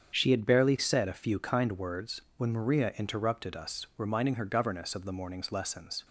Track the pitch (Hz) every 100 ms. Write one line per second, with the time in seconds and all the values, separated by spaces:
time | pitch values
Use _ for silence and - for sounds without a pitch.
0 | _ - 135 123 107 127 135 135 - 139
1 | 95 - 117 101 - 123 123 95 92 87
2 | 113 - - - 120 113 113 147 110 -
3 | 107 107 113 113 92 - - - - -
4 | 107 110 135 117 101 113 104 87 80 98
5 | 95 95 90 90 - 98 92 - 78 -
6 | -